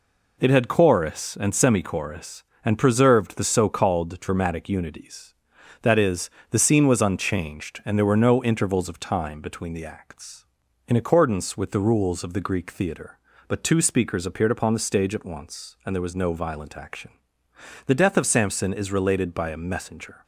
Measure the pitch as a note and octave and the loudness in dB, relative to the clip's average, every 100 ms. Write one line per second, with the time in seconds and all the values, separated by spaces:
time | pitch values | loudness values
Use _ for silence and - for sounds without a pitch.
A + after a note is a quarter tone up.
0 | _ _ _ _ B2+ C3+ A#2+ - E3 G#2 | _ _ _ _ 2 4 2 4 6 6
1 | D#2 - - - G2+ - C3+ G2+ - E2 | 0 -6 -12 -4 -4 2 2 2 0 -6
2 | D2 D#2 - - _ _ A2+ G#2+ C#3 A#2 | -6 -12 -16 -20 _ _ -2 2 2 6
3 | C3+ A#2 F2+ - G2 - G#2 - G#2 F2 | 6 6 2 -6 0 2 2 2 2 2
4 | E2+ F#2 - F#2+ F2 D#2+ - G2 E2 - | -2 -8 -4 0 0 -4 -4 -4 -4 -10
5 | - - - _ _ _ - - A#2+ A2 | -18 -20 -20 _ _ _ -20 -2 2 4
6 | G2+ F2+ - _ _ A2 - D3 C#3+ A#2 | 2 0 -8 _ _ 0 4 4 6 4
7 | G#2+ F#2 - G2 D#2+ D2+ - - - G#2 | 2 0 -2 -4 -4 -12 -16 -14 -4 0
8 | G#2 G#2 A#2+ B2 B2 A2 G2+ F#2+ F2+ D#2 | 2 4 4 4 2 -2 0 -2 -4 -10
9 | - F#2+ D2+ D2+ D#2 - E2+ E2 D#2 - | -6 -4 -4 -10 -12 -10 -10 -10 -12 -16
10 | _ - - - _ _ _ _ - A#2+ | _ -20 -20 -20 _ _ _ _ -2 -2
11 | - E3 C#3+ F#2+ - - F#2+ G#2 G#2 A2+ | 4 4 4 0 -4 -6 -2 0 2 2
12 | F#2 F2 F2+ F#2+ F2+ F#2 - - F2 D2 | 0 -4 -6 -6 -4 -6 -6 -6 -6 -6
13 | - _ _ _ _ G2+ - D#3+ - C3 | -14 _ _ _ _ -6 2 2 2 0
14 | G#2+ G2 F2 - A2 A#2 A2 A2+ - G#2 | 0 -4 -6 -2 0 2 0 0 0 0
15 | F#2+ G#2 F#2 D#2 C#2 - - _ - F#2+ | 0 -4 -8 -14 -14 -18 -18 _ -6 -6
16 | F2 F2+ F2 E2 E2 D2+ D2 - - - | -4 -2 -2 -2 -6 -8 -12 -16 -16 -16
17 | - _ _ _ _ _ - - - C3 | -18 _ _ _ _ _ -20 -14 -2 2
18 | F#3+ F#3 C#3 B2+ G2+ - F#2+ G2+ F#2+ G2 | 2 2 0 0 0 -2 -4 -4 -2 0
19 | F#2+ F#2+ F2+ E2+ E2 D#2 E2+ F2+ - D#2+ | 0 0 -2 -4 -6 -6 -6 -6 -8 -16
20 | - - | -18 -20